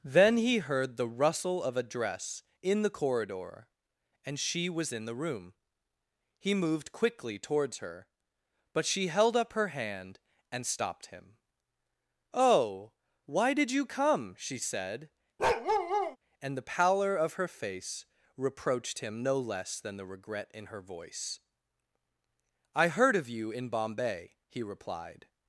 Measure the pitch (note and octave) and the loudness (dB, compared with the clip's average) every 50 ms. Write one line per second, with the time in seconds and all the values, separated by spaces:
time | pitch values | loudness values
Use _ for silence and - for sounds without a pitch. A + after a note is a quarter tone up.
0 | - C#3 C3 E3 G3 A3 A#3 A#3 A3+ B3 B3 A3 D3+ C3+ C#3+ C3 C3 C3 A#2+ A#2+ | -12 6 8 8 8 8 8 4 4 4 2 2 2 0 0 0 0 0 0 -2
1 | B2 A#2 A#2 A#2+ C#3 D#3 D#3+ - - F3+ F3+ F3+ - C3 B2 B2+ B2 A2 - B2 | -2 -2 2 4 4 4 4 2 -2 -2 -2 0 -2 0 0 0 -2 -2 -4 -2
2 | A2+ G2+ F2+ - - - - - _ _ _ _ - F#3 G3+ G#3+ G#3+ G3+ G3+ - | -2 -2 -2 -6 -8 -10 -12 -12 _ _ _ _ 0 2 2 2 2 0 0 0
3 | D3+ C3+ B2+ A#2 G#2+ G2 G2 F#2 F2+ F2 F2+ G2+ A2+ _ _ _ _ _ _ _ | 0 0 0 0 -2 -2 -6 -8 -8 -10 -12 -16 -20 _ _ _ _ _ _ _
4 | _ _ _ _ _ C3+ C#3+ C#3 - - - E3+ E3+ F3+ E3+ E3 D#3+ - B2 A2 | _ _ _ _ _ -10 -6 -4 -4 -2 -2 -2 -2 -2 -2 -2 -4 -2 -4 -6
5 | A2 A2+ A#2 B2 D#3 E3+ C3+ G2+ F2+ F2+ - _ _ _ _ _ _ _ _ _ | -6 -6 -6 -4 -4 -4 -4 -6 -8 -14 -20 _ _ _ _ _ _ _ _ _
6 | _ _ _ _ _ _ _ _ - F#3+ G3+ G3 F3+ D#3+ D#3+ D#3 D3 - - - | _ _ _ _ _ _ _ _ -2 0 2 2 2 2 0 0 -2 -10 -4 0
7 | A3+ A#3 A#3 - - A#2 G#2 G2 - - D3 D3 C#3+ C3+ - - G#2+ F2 E2 F2+ | 0 0 0 -2 -8 -8 -8 -8 -4 0 0 0 0 0 -4 -10 -10 -10 -12 -12
8 | G2 _ _ _ _ _ _ _ _ _ _ _ _ _ _ D#3 D#3 - - F#3+ | -18 _ _ _ _ _ _ _ _ _ _ _ _ _ _ 0 0 2 0 0
9 | F#3+ F3 D#3 G3 A3 A#3 A3 A#3+ A3+ - - A3 G#3+ F#3 C3 C#3+ A2+ G#2+ G2+ F#2+ | 0 0 4 6 6 6 6 2 0 0 0 -2 -2 -2 -2 -4 -4 -4 -4 -8
10 | F#2 F#2+ F#2+ - _ _ _ _ _ _ - B2 A#2+ - - - A2+ F#2 E2+ _ | -10 -14 -16 -20 _ _ _ _ _ _ -8 -4 -4 -4 -2 -2 -2 -2 -2 _
11 | - - - F2+ F2+ F#2+ G#2+ _ _ _ _ _ _ _ _ _ _ _ _ _ | -14 -18 -18 -18 -20 -20 -20 _ _ _ _ _ _ _ _ _ _ _ _ _
12 | _ _ _ _ _ _ - B3 C4 B3+ A3 D#3+ A#2+ G#2 G2 F#2+ G#2 - _ _ | _ _ _ _ _ _ 2 4 6 8 8 6 6 2 -2 -8 -12 -16 _ _
13 | _ _ _ _ _ - C#3 F3 A3+ C4 C#4 D4 D4 A3+ B3+ C#4 C#4 - - B3+ | _ _ _ _ _ -2 0 2 2 4 4 2 2 2 2 -2 -2 -2 -2 2
14 | C#4 D4+ D4 F3+ A2+ F#2 F2+ - - - C3+ A#2 - - - G2+ F#2 F#2+ G#2+ C3 | 4 4 4 2 0 -6 -10 -10 -8 -8 -6 -4 -4 -4 -4 -4 -4 -4 -6 -8
15 | D#3 - _ _ _ _ _ - - - A4+ - A#3+ F4+ A4 G4+ F4 E4+ F#4+ G#4 | -10 -16 _ _ _ _ _ 0 2 2 2 2 2 2 2 2 2 2 0 0
16 | F#4 D#4+ C4 _ _ _ _ _ - C#3 C#3 B2+ - - - - F3+ F3+ F#3+ G3 | 0 -2 -6 _ _ _ _ _ -6 -4 -4 -4 -6 -4 2 4 6 6 6 4
17 | G3 G3 G3 D#3+ D#3+ E3 - - F#3 E3+ - - - G2+ F#2+ F#2 - - - - | 4 2 2 2 0 0 0 -4 -4 -4 -4 -6 -6 -6 -6 -6 -8 -10 -10 -10
18 | - _ _ _ _ _ _ - C3 C3+ C3 - - D3+ B2+ B2 - - - - | -12 _ _ _ _ _ _ -2 -2 -2 -2 -2 0 0 0 0 -2 -8 -8 -8
19 | B2+ A2 G#2+ A2+ B2 C3+ C3+ C#3 B2+ A2+ G2+ F#2 F#2 - - - - G#2+ G2+ G2 | -8 -8 -6 -2 0 0 0 0 0 -2 -4 -6 -6 -8 -10 -8 -8 -8 -8 -8
20 | G2 F#2 F#2+ F#2+ G2 G#2+ G#2+ G2+ G2+ _ - A2 G#2+ F#2 A2 G2+ F#2 F#2+ F2+ E2 | -10 -10 -12 -14 -10 -8 -6 -6 -6 _ -12 -14 -14 -12 -12 -12 -10 -10 -12 -12
21 | E2+ - - - - - - - _ _ _ _ _ _ _ _ _ _ _ _ | -12 -12 -12 -10 -8 -10 -10 -12 _ _ _ _ _ _ _ _ _ _ _ _
22 | _ _ _ _ _ _ _ _ _ _ _ _ _ _ _ D3 E3 F3 C#3 - | _ _ _ _ _ _ _ _ _ _ _ _ _ _ _ 2 2 2 6 4
23 | B3 C4+ A3+ F#3 B2+ A#2 A#2+ A2+ A2 A2 A2 B2 B2+ A#2+ G#2+ A2+ A2 A2 A2 A2+ | 4 6 6 2 0 -2 -6 -6 -4 -4 -4 -6 -6 -4 -2 -2 -2 -2 -2 -2
24 | B2 A#2 G2 E2+ F2 - _ _ _ _ - B2+ A2+ G2+ G2 - - G#2+ F#2 E2+ | -2 -2 -4 -6 -10 -16 _ _ _ _ -8 -8 -6 -6 -8 -10 -8 -8 -8 -8
25 | E2+ E2+ E2+ - - _ _ _ _ | -10 -12 -16 -18 -20 _ _ _ _